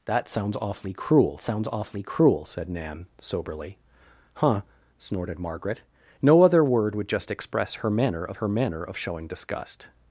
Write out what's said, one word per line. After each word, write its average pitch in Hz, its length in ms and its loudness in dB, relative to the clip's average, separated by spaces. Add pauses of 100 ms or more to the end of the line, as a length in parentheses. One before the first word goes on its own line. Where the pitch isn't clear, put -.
"That 117 220 0
sounds 104 340 0
awfully 101 320 -6
cruel 95 460 4
sounds 110 320 -2
awfully 104 300 -6
cruel," 101 420 4
said 85 240 -8
Nan, 80 380 -8 (140)
soberly. 80 580 -6 (580)
"Huh!" 110 260 2 (360)
snorted 87 420 -6
Margaret, 87 420 -6 (400)
no 156 200 8
other 170 220 6
word 110 320 2
would 104 120 -4
just - 220 -2
express - 460 -4
her 110 140 -2
manner 104 340 0
of 101 140 -8
her 107 140 -4
manner 101 340 -2
of - 140 -10
showing 82 300 -8
disgust. - 600 -8 (220)